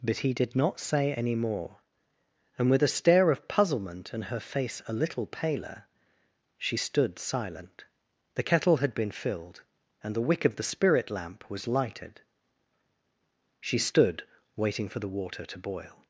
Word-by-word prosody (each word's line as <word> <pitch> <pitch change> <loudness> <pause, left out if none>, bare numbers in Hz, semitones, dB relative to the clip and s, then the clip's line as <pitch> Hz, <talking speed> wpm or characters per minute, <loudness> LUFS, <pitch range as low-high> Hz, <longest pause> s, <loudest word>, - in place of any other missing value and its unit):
But 115 -1 0
he 135 -2 +1
did 125 0 -1
not 130 - +2
say 145 -1 +1
any 120 -1 -1
more; 115 -2 -3 0.8
and 125 +1 +4
with 135 - +5
a 145 - +6
stare 175 +5 +6
of 140 - 0
puzzlement, 105 - 0
and 110 -1 -5
her 120 -1 -4
face 130 +1 -4
a 115 - -5
little 160 +9 -2
paler, 155 -3 -4 0.7
she - - -2
stood - - +1
silent. - - -6 0.5
The - - -1
kettle 170 0 +5
had 140 -3 -1
been 110 -2 -1
filled, 90 -3 -6 0.4
and 105 0 -5
the 115 +1 -1
wick 170 +2 +2
of - - +3
the - - -2
spirit 190 - +3
lamp 95 -3 -8
was 100 0 -7
lighted; 125 0 -3 1.4
she - - -1
stood - - +4 0.3
waiting 105 -1 -2
for - - -5
the 100 -4 -6
water 95 -2 -6
to - - -11
boil. - - -9
120 Hz, 165 wpm, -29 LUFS, 105-145 Hz, 1.4 s, a